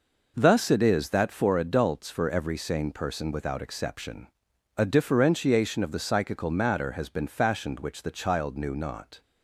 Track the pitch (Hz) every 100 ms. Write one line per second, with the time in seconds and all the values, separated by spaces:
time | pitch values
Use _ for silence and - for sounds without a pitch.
0 | _ _ _ - 143 233 - 120 113 85
1 | 69 98 107 - 107 92 85 127 107 73
2 | - - 80 87 78 80 - 80 76 -
3 | 71 - 80 73 73 67 65 - 64 -
4 | - 52 60 _ _ _ _ - 104 143
5 | - 123 143 170 139 117 110 - 92 95
6 | - 104 98 98 85 85 120 92 69 73
7 | - 78 73 - 113 107 - 67 73 -
8 | 85 - 98 87 73 67 73 71 76 55
9 | - - _ _